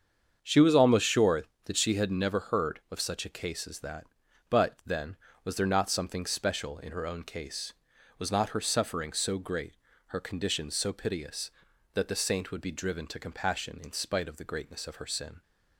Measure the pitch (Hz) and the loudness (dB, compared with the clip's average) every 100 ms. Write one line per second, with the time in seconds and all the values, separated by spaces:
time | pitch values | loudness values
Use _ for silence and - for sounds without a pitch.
0 | _ _ _ _ - 147 160 151 127 113 | _ _ _ _ 4 8 10 10 10 8
1 | - 123 107 80 - _ - 95 - 101 | 6 6 6 4 -2 _ -4 0 2 2
2 | 101 95 98 98 - 107 80 - _ 95 | 2 2 2 0 0 0 0 -4 _ -8
3 | - 87 90 - 87 82 - - 76 78 | -6 -6 -8 -8 -6 -6 -10 -10 -10 -10
4 | - _ _ _ _ 120 90 - - 82 | -14 _ _ _ _ 4 4 0 -4 -4
5 | 76 98 - _ - 92 95 95 95 - | -4 -12 -20 _ -8 0 4 4 2 -2
6 | 90 92 87 - 98 90 76 85 - 85 | -2 -6 -4 -2 -2 -2 -8 -10 -10 -6
7 | 82 85 82 85 69 - - - _ _ | -6 -6 -8 -10 -10 -10 -10 -14 _ _
8 | - _ 92 101 107 107 - 120 104 87 | -20 _ 0 0 2 -2 0 0 0 -4
9 | 76 - - 98 92 87 73 _ _ _ | -4 -2 -2 -2 -2 -4 -6 _ _ _
10 | _ 92 - 90 95 - 76 - 101 - | _ -8 -6 -4 -2 -2 -2 -2 -2 -2
11 | 110 90 73 - - _ _ _ _ - | -4 -4 -6 -8 -10 _ _ _ _ -2
12 | - - - 95 87 90 90 78 95 82 | 0 -2 0 0 -2 -6 -6 -4 -4 -4
13 | 78 - - - 95 90 - 82 80 - | -8 -10 -12 -2 -2 -2 -6 -10 -10 -8
14 | - 95 82 80 80 80 73 - - - | -2 -2 -2 -10 -8 -8 -8 -12 -12 -10
15 | - - 76 80 _ _ _ | -8 -6 -6 -12 _ _ _